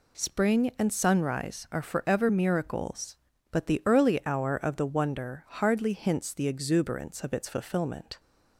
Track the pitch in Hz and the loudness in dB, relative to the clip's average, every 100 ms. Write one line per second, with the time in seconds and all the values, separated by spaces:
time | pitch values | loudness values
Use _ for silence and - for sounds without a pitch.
0 | _ - - - 196 226 247 - 214 - | _ -8 -6 2 4 4 2 2 0 2
1 | 185 190 151 127 - - - 165 - 170 | 4 4 2 -2 -6 -10 -8 -8 -2 -2
2 | - 196 226 196 185 170 156 - - - | 2 2 2 2 2 2 -2 -6 -6 -8
3 | - - _ _ _ 165 - 156 - 247 | -12 -16 _ _ _ -4 0 0 4 4
4 | 277 170 - 139 135 139 - 143 143 151 | 4 2 -2 -2 -2 0 -2 -2 -2 0
5 | 147 135 127 135 _ - 208 226 220 202 | -2 -2 -8 -12 _ -2 0 2 -2 -2
6 | - 156 - - 143 135 139 170 135 67 | 0 -2 -4 -4 -4 -4 0 0 0 -6
7 | 71 - 143 - - - - 180 156 - | -8 -10 -6 -6 -6 -8 -4 -2 -2 -6
8 | - - _ _ _ | -14 -20 _ _ _